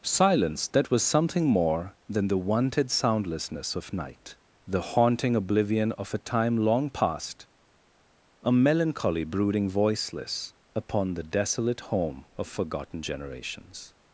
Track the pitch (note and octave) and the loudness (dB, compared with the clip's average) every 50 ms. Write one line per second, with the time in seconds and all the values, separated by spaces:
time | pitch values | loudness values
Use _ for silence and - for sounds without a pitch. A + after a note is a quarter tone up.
0 | - - - - F#3 G3 F#3 C#3 F2+ D#2 D2+ C#2+ - - - C3+ C#3 - C3 A2+ | -2 -2 4 4 6 6 6 4 2 0 0 -4 -6 0 2 2 2 4 2 2
1 | - - - D3+ E3 E3 - F3 E3 C#3+ A2+ F#2 E2+ D#2+ D#2 E2 F2 G2 - _ | 2 2 2 2 2 2 0 0 2 4 4 4 4 2 2 0 -2 -6 -12 _
2 | _ - G2+ G#2+ G2+ G2 G2 F#2+ F2+ F#2+ G#2+ A#2 B2+ C3+ - D3+ C#3 B2+ - - | _ -4 -2 0 0 2 0 0 2 2 2 2 2 2 0 0 0 0 -2 0
3 | - A#2+ A2 A2 G2+ F2+ D#2+ D#2+ - - - D2 F#2+ - - F2+ - - - F2+ | 2 2 2 0 0 -2 -4 -6 -6 -8 -8 -8 -8 -6 -8 -8 -6 -6 -6 -6
4 | D2+ C2+ - _ _ - - _ _ _ _ _ _ - F#2 F#2 F2 - - A#2+ | -6 -8 -12 _ _ -20 -20 _ _ _ _ _ _ -2 -2 -2 -2 0 2 4
5 | A#2 A#2+ A#2+ A#2 - B2+ A#2+ A2 G2 F#2 G#2 G#2+ G#2+ G#2 A2 A2 G#2+ A2 A2+ - | 4 4 4 2 0 0 0 0 0 2 2 2 2 2 2 2 2 0 -2 -4
6 | G2+ - - G#2+ _ - B2 A#2 A2+ A#2 A#2 A2+ G#2+ G#2+ A2+ B2+ D3 C#3+ - - | -6 -6 -6 -8 _ -2 0 0 2 2 2 2 2 2 2 2 0 -4 0 0
7 | A2+ F2 D#2+ D2+ - - - - - _ _ _ _ _ _ _ _ _ _ _ | 0 0 0 -4 -8 -12 -14 -16 -20 _ _ _ _ _ _ _ _ _ _ _
8 | _ _ _ _ _ _ _ _ - B2 B2 B2 B2+ C#3+ D#3 E3 E3 D#3+ D3 - | _ _ _ _ _ _ _ _ 0 2 4 6 6 4 4 4 2 0 -2 0
9 | - G2+ E2 E2 D#2+ D#2+ F2+ G2 G2+ G2+ G2+ G#2 G2+ F#2+ F#2 G2+ G#2 A2 G#2+ G#2 | -2 0 0 0 -2 -2 0 0 0 2 2 0 0 0 2 2 2 2 0 -2
10 | - - - D2 - - - - - - _ _ _ _ _ A2 - - - G#2+ | -6 -8 -8 -10 -8 -8 -8 -10 -10 -12 _ _ _ _ _ -6 -4 -2 -2 0
11 | F#2+ F#2 F2+ E2+ D#2 D#2+ - G2+ G2+ - - - A2+ A#2+ A#2+ - - - A#2 F#2+ | 0 0 -2 -6 -6 -2 0 0 0 0 -2 -2 0 -2 -2 -4 -4 -2 0 0
12 | E2+ D#2 C2 C2 - _ _ - F2+ - - - F#2 D#2 D#2+ D2+ C#2+ - - E2 | 0 -2 -4 -8 -16 _ _ -10 -10 -8 -4 -6 -4 -4 -4 -8 -8 -8 -10 -10
13 | D#2 - D2 C2+ C#2+ C#2 C2 B1 - - - - - - - - - - _ _ | -6 -6 -8 -8 -8 -10 -10 -10 -10 -12 -12 -12 -16 -18 -18 -18 -18 -18 _ _
14 | _ _ | _ _